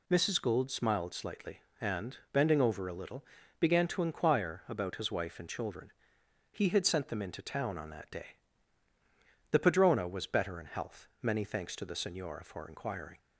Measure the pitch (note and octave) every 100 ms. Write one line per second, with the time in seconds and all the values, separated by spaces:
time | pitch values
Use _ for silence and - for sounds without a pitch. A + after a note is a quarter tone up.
0 | _ F3 - F3+ B2 A#2 C3 - A#2 G#2
1 | F2 - F#2 F2 - - _ _ G#2+ F2+
2 | A2 - _ C#3 D#3 D3+ B2 G2+ F#2 F2
3 | F2+ C3 - - - _ D#3+ E3+ F3 -
4 | E3+ - E3 B2+ F2 F2 - G#2+ F#2+ -
5 | G#2+ F#2+ E2+ - E2+ - A2 D#2+ G2 _
6 | _ _ _ _ _ - F#3+ G3 F3 D#3
7 | C3+ G#2+ F#2+ - - C#3 A#2+ F2 D#2 D2+
8 | - E2 - - _ _ _ _ _ _
9 | _ _ _ _ _ D3+ F3 E3 F#3+ B2
10 | F2+ F#2 - A2 G2 E2+ E2 - - -
11 | - _ A#2+ G#2+ G2+ G#2+ E2+ - F2 E2+
12 | - F2+ F2+ D#2 E2+ E2 D#2+ D#2 A2+ F#2+
13 | D2+ - _